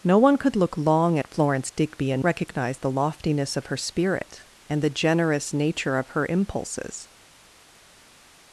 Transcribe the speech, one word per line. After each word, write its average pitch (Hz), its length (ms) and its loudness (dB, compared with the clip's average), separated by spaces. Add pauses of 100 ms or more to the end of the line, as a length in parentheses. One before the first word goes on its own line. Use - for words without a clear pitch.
No 185 140 6
one 269 200 6
could 269 180 0
look 180 240 0
long 156 400 4
at 135 160 -4
Florence 143 380 0
Digby 151 420 -2
and 131 120 -2
recognize 143 560 -2
the 135 100 -2
loftiness 143 680 -2
of 135 120 -4
her 139 100 -6
spirit - 680 -4 (220)
and 147 140 -2
the 151 80 2
generous 160 640 0
nature 147 440 -2
of 131 120 -4
her 147 180 -2
impulses. - 840 -6 (1400)